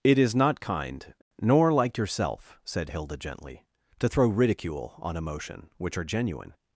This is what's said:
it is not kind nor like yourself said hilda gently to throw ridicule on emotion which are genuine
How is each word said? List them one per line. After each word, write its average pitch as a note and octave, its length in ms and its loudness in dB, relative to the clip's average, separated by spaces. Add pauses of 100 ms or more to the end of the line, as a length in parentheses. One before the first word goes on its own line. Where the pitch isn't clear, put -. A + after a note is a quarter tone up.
it C3+ 140 6
is B2 160 4
not C3+ 260 2
kind C#2 540 -6 (260)
nor D#3 320 6
like B2+ 240 2
yourself F#2 680 -4
said D#2+ 260 -6
hilda D2+ 280 -8
gently - 480 -14 (340)
to B2 100 2
throw C3 180 4
ridicule F#2+ 720 0
on E2+ 180 -6
emotion D#2 600 -8
which F2+ 180 -6
are F2+ 80 -2
genuine D#2+ 520 -6 (200)